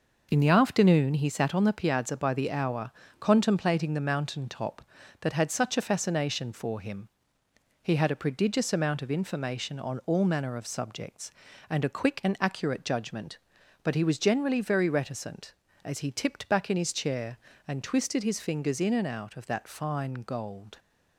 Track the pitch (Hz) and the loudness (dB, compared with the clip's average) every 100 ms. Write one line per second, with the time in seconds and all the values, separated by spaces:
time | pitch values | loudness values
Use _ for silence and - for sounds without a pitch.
0 | _ _ _ 147 147 185 262 - 196 165 | _ _ _ 4 8 6 6 6 8 8
1 | 135 147 147 - 139 180 214 208 170 131 | 4 0 -2 0 0 4 2 2 0 0
2 | 120 135 139 131 135 139 135 120 113 - | -2 -2 0 0 -2 -2 -2 -4 -8 -14
3 | - _ - 220 220 190 185 170 160 151 | -20 _ 4 6 6 2 2 0 0 -2
4 | 143 143 147 151 131 - 107 - - - | 0 -2 -2 -6 -8 -6 -6 -8 -20 -20
5 | - _ 156 147 156 - 247 - - 202 | -20 _ -4 0 0 2 0 0 0 -2
6 | - 165 143 - 123 - 117 110 101 101 | 0 0 -2 -4 -8 -6 -6 -6 -8 -12
7 | 113 _ _ _ _ _ _ _ - 156 | -14 _ _ _ _ _ _ _ 0 2
8 | 156 143 151 131 214 233 - 175 151 147 | 2 0 -4 0 0 0 -2 0 0 -2
9 | 127 151 190 165 131 123 - 139 127 131 | -4 -4 -4 -4 -4 -6 -8 -8 -6 -6
10 | - 170 196 156 135 120 - - 113 - | 0 2 2 0 -2 -6 -6 -6 -6 -8
11 | 113 _ - _ - - - 156 139 - | -12 _ -18 _ -20 -20 -4 -2 0 2
12 | 277 - 190 196 190 - 156 127 - 123 | 0 2 -2 0 -2 0 -4 -4 -2 -2
13 | 107 117 104 - _ _ _ _ - 151 | -2 -10 -10 -16 _ _ _ _ -2 2
14 | 160 147 196 254 277 254 208 196 180 147 | 0 2 2 2 2 -2 2 2 4 2
15 | 135 131 - - - _ _ _ - 143 | -2 -8 -10 -14 -18 _ _ _ -10 -6
16 | 143 - 277 - - 202 - 185 170 - | -6 -2 -4 -4 0 0 2 -2 -2 -2
17 | 151 127 113 117 - - - 139 - 262 | -2 -2 -6 -12 -20 -20 -8 -8 0 0
18 | - 269 208 202 - 151 143 135 185 240 | 0 -2 -2 -2 -4 -2 -2 0 0 0
19 | 170 113 104 - - 117 - - 156 147 | -2 -6 -10 -14 -6 -6 -6 -8 -4 -2
20 | 135 127 117 123 107 98 107 - _ _ | -4 -8 -6 -8 -8 -12 -16 -20 _ _
21 | _ | _